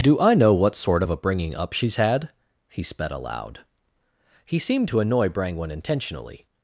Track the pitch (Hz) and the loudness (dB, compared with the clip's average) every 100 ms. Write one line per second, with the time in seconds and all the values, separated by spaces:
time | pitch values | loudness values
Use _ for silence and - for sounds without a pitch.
0 | 135 147 202 226 107 92 101 - - 85 | 4 6 6 6 6 6 2 0 0 2
1 | 90 80 98 95 82 73 90 - 117 113 | 0 0 -2 -2 -4 -6 -6 -4 -4 0
2 | 110 135 160 _ _ _ _ - 87 - | 0 0 -4 _ _ _ _ -8 -8 -8
3 | 78 69 60 57 55 - _ _ _ _ | -8 -8 -10 -10 -12 -16 _ _ _ _
4 | _ _ _ _ _ 170 - 262 220 113 | _ _ _ _ _ -4 0 0 2 0
5 | 107 123 98 98 92 82 82 76 - 143 | 2 2 0 0 -4 -4 -6 -8 -4 -4
6 | - 69 - - _ _ | -4 -12 -14 -18 _ _